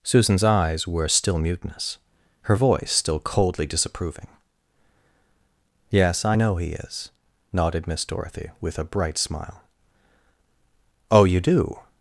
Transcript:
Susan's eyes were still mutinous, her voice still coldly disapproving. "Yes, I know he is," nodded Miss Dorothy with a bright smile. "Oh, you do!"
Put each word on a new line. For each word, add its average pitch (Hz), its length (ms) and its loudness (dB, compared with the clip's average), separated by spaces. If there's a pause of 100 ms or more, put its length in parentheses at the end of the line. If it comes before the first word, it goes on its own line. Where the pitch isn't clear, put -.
Susan's 104 400 4
eyes 87 440 2
were 85 200 -2
still 87 300 0
mutinous, - 600 -6 (440)
her 110 140 2
voice 113 380 2
still - 280 -2
coldly 90 480 0
disapproving. - 600 -6 (1600)
"Yes, 92 320 2
I 107 140 2
know 110 220 2
he 85 160 -4
is," - 360 -14 (420)
nodded 82 360 0
Miss 80 180 -6
Dorothy - 460 -10 (100)
with 82 160 -6
a 80 80 -6
bright 82 320 -4
smile. - 460 -8 (1500)
"Oh, 107 160 8
you 90 160 4
do!" 160 380 2 (220)